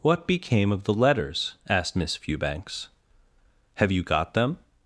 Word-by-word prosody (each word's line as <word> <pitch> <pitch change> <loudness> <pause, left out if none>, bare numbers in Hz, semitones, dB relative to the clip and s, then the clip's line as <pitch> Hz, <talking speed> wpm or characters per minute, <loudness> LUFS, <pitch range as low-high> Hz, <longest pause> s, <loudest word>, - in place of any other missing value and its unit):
"What 170 +3 +2
became 120 - +2
of 100 -1 -3
the 105 - +2
letters?" 130 +7 +2
asked - - +1
Miss - - -1
Fewbanks. 75 -1 -5 0.9
"Have 105 -2 +3
you 90 -1 +1
got 80 -2 -1
them?" 125 +10 +1
105 Hz, 150 wpm, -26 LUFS, 90-145 Hz, 0.9 s, Have